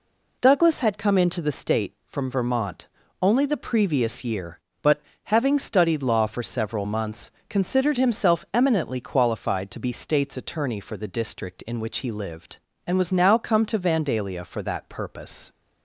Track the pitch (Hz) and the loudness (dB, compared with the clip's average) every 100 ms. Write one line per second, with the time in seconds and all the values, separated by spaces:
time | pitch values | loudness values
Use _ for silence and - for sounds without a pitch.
0 | _ _ _ _ 254 277 339 - 226 - | _ _ _ _ 4 6 4 4 -2 0
1 | 208 196 180 175 147 - - 131 104 _ | 2 4 2 0 -4 -4 0 0 0 _
2 | _ - 131 127 123 120 101 85 - _ | _ -4 -2 -2 0 -2 -2 -8 -20 _
3 | _ _ 190 240 285 294 - 226 202 143 | _ _ 2 4 2 -2 0 0 2 2
4 | 113 - 120 107 85 - _ _ 147 151 | 0 -2 -4 -4 -6 -12 _ _ 0 0
5 | _ _ - 220 262 285 - 196 165 156 | _ _ -2 0 2 0 2 2 2 2
6 | 131 113 110 - 117 - 107 110 101 110 | 2 2 0 -2 -6 -4 -2 -2 -2 -2
7 | 110 107 - _ _ 202 185 262 269 247 | -4 -8 -16 _ _ -2 0 0 0 2
8 | 254 214 180 170 - 233 269 214 123 127 | 0 2 2 0 0 0 2 2 0 -6
9 | - 139 120 113 - 95 101 120 123 117 | -2 2 2 2 0 -2 -2 -4 -6 -6
10 | - 147 139 - - 165 139 107 - 101 | -2 0 0 -6 -8 -4 -4 -4 -6 -6
11 | 104 117 113 - 92 - - 117 110 - | -4 -4 -6 -6 -10 -10 -8 -6 -4 -4
12 | 123 107 98 82 - - _ _ - 185 | -6 -4 -6 -8 -14 -20 _ _ -2 -2
13 | 180 185 180 226 - 220 220 214 175 160 | 0 2 4 4 2 0 2 0 0 0
14 | 143 113 98 90 87 - 95 85 _ - | 0 0 -2 -6 -6 -6 -4 -6 _ -8
15 | 98 - 76 - - _ _ _ | -8 -8 -14 -16 -20 _ _ _